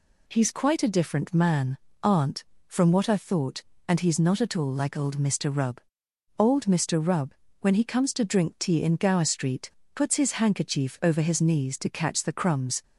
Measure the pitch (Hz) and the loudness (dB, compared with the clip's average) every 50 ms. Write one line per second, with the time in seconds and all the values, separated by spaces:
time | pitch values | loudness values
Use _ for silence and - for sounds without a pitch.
0 | _ _ _ _ _ _ - 226 220 - - - - 277 320 - - 226 185 180 | _ _ _ _ _ _ 0 0 0 2 0 -2 0 0 0 2 0 0 2 0
1 | 160 - - 143 139 - - 165 170 170 160 143 131 127 135 - - - - _ | 0 0 -2 -4 -4 0 2 2 2 4 2 0 0 -2 -4 -8 -12 -20 -20 _
2 | - 208 202 165 143 143 - - - _ - - _ _ - - 180 170 170 190 | 0 2 2 2 2 -2 -4 -8 -14 _ -20 -20 _ _ 0 2 4 4 4 4
3 | 196 - 214 185 - - 202 165 135 131 - - - - - - _ - 180 165 | 2 0 0 -2 -2 -2 -2 -2 -2 -4 -6 -12 -18 -18 -20 -16 _ -2 -2 2
4 | 180 180 151 170 165 170 196 - 240 - - 180 147 135 131 139 139 139 - 151 | 2 0 2 2 2 2 2 0 -2 -2 -2 -4 -2 -2 -2 -2 -4 -4 -4 -4
5 | 143 143 139 143 143 139 - - - 147 139 143 135 127 123 - _ _ _ _ | -4 -4 -2 -2 -2 -2 -2 -2 -4 -2 -2 -2 -2 -4 -4 -10 _ _ _ _
6 | _ _ _ _ _ _ _ - 208 233 277 285 - 196 185 170 - - 175 160 | _ _ _ _ _ _ _ 2 2 4 4 2 2 2 2 2 2 0 -2 0
7 | 156 175 185 160 135 143 _ _ _ - _ _ - 196 196 208 233 - - 254 | 0 0 0 0 -2 -4 _ _ _ -20 _ _ 0 2 2 2 0 0 0 -2
8 | 269 269 - - 233 190 - 190 165 - - _ - - 170 151 - 160 165 160 | -2 -2 -2 -4 -2 0 2 0 0 0 -4 _ -2 0 0 0 2 0 0 2
9 | - 196 190 180 160 - - - - 131 127 - - - _ - - _ _ - | 2 0 2 2 0 0 -2 -2 -4 -4 -4 -4 -8 -16 _ -20 -20 _ _ -4
10 | 294 - - - 285 - - - 226 220 185 - 160 - - 147 135 131 - - | -2 -2 0 0 0 0 0 0 0 0 2 0 -2 -4 -2 -2 -2 -2 -4 0
11 | - 170 151 165 156 170 170 - 165 165 165 151 135 131 135 - - - - - | 0 2 2 2 0 0 0 2 2 2 2 2 0 -4 -6 -6 -6 -6 -4 -2
12 | 156 143 - - - - - - - 185 151 135 127 127 - - _ _ _ | -4 -2 -2 -2 -4 -4 -6 -2 -2 0 0 0 -2 -4 -6 -8 _ _ _